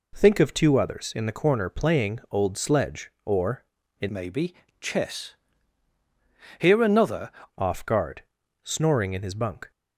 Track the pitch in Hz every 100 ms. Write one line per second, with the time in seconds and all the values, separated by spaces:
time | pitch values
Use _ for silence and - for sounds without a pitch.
0 | _ - 202 208 151 - 156 131 - 110
1 | - 117 110 - 156 123 - - 151 160
2 | 101 113 - 101 101 95 - 147 76 73
3 | - _ - 98 90 123 _ _ _ _
4 | 98 101 90 104 175 _ _ _ - 196
5 | - - - _ _ _ _ _ _ _
6 | _ _ _ _ - - 165 214 226 208
7 | 170 90 98 - - - 95 85 - 110
8 | 78 - _ _ _ _ - - 156 139
9 | 95 92 98 101 113 82 - _ _